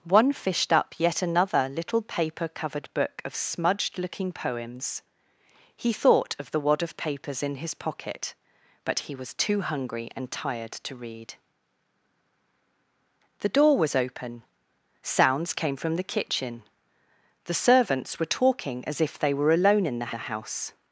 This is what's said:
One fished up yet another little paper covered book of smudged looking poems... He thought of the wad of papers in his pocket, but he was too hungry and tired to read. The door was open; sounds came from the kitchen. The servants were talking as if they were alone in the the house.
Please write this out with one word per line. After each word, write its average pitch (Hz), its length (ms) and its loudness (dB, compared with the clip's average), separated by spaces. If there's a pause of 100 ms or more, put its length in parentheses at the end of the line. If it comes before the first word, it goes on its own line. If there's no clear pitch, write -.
One 220 300 6
fished - 400 0
up - 240 2
yet 165 240 2
another 170 480 2
little 170 320 -2
paper 165 460 -2
covered - 460 -6
book - 320 -2
of - 100 -8
smudged - 640 -2
looking - 340 -4
poems... 123 720 -6 (720)
He 233 200 -2
thought - 440 4
of - 140 -10
the 156 80 0
wad 147 240 2
of 165 120 -8
papers 143 460 -6
in 143 140 -2
his 131 180 -6
pocket, - 600 -8 (500)
but - 140 -2
he - 160 -8
was 131 180 -10
too 208 280 0
hungry 131 540 -4
and 127 140 -6
tired 117 440 -6
to - 220 -12
read. 113 380 -12 (2000)
The 202 100 -2
door 294 260 6
was 165 200 2
open; 123 480 -2 (580)
sounds 147 520 2
came 139 220 -2
from 160 200 -2
the 180 80 -2
kitchen. - 580 -4 (840)
The 170 100 -4
servants 226 640 4
were 160 80 0
talking 151 580 0
as - 160 -2
if 151 160 0
they 143 160 2
were 147 180 4
alone 190 360 4
in 120 100 -2
the 117 160 -4
the 117 160 -8
house. - 480 -8 (180)